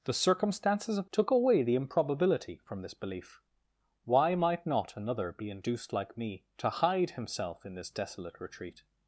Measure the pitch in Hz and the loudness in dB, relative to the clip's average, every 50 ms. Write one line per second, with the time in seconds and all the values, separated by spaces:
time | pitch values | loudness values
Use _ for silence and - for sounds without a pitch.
0 | _ - - - - 185 185 - - 208 190 - - 202 208 208 - - 214 196 | _ -2 -2 2 4 4 4 4 2 -2 -2 0 0 0 0 0 -2 -2 -2 -2
1 | 185 - - - 208 - 269 247 240 262 233 156 123 120 120 127 135 135 - 170 | -2 0 0 0 2 4 4 4 6 6 4 4 4 4 2 2 0 2 0 0
2 | 151 143 214 147 180 190 170 - - - 85 - _ - 110 98 92 90 - _ | 2 2 2 2 4 2 2 2 -2 -10 -12 -14 _ -10 -8 -8 -8 -10 -10 _
3 | - 98 92 90 - - - - _ _ _ _ _ _ _ _ _ _ _ _ | -8 -6 -6 -8 -10 -12 -20 -20 _ _ _ _ _ _ _ _ _ _ _ _
4 | _ 120 123 131 151 170 180 180 170 170 175 170 - 165 143 113 95 - - 113 | _ 2 4 4 4 4 2 2 2 2 2 0 -2 0 0 0 0 -2 -8 -8
5 | 104 117 123 107 95 87 82 - 110 104 98 98 95 120 120 117 - - - 101 | -4 -4 -2 -2 -2 -4 -4 -6 -8 -8 -8 -4 -2 -2 -2 -2 -4 -4 -4 -4
6 | 98 - - - 117 110 98 - _ _ _ - - 120 - - 160 175 190 190 | -4 -4 -8 -8 -6 -6 -6 -10 _ _ _ -4 -4 -4 2 2 2 2 4 2
7 | 180 - - - 113 - - - 101 87 85 - - 101 92 92 87 - _ - | 0 0 -2 -8 -8 -6 -6 -6 -4 -6 -6 -10 -14 -12 -12 -10 -12 -8 _ -6
8 | 101 - - - 87 85 - - - - - - 92 87 - - _ _ _ _ | -6 -6 -6 -10 -10 -10 -10 -10 -12 -12 -10 -12 -12 -12 -12 -16 _ _ _ _
9 | _ | _